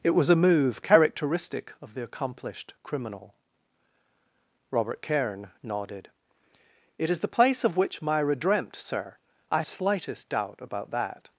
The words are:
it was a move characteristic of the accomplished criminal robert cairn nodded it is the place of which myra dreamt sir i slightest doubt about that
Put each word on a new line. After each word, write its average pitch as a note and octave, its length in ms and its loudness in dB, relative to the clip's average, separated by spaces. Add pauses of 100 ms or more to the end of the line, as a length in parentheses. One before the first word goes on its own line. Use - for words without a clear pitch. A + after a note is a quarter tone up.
it E3 120 2
was D#3+ 160 4
a F3 40 10
move D#3+ 460 4
characteristic D#3 960 2
of A2 140 -18
the B2 80 -8
accomplished B2 800 -8
criminal G#2 540 -8 (1400)
robert A2 320 -2
cairn G#2 480 -4 (100)
nodded G2+ 480 -6 (880)
it D#3+ 140 -2
is F3 80 -2
the - 160 -6
place B3+ 280 4
of F3 140 2
which - 240 0
myra D3+ 340 0
dreamt C#3+ 400 -2
sir G#2 420 -8 (340)
i D#3+ 140 0
slightest F#3 600 -4
doubt G#2 320 -4
about G#2 320 -8
that A#2 480 -6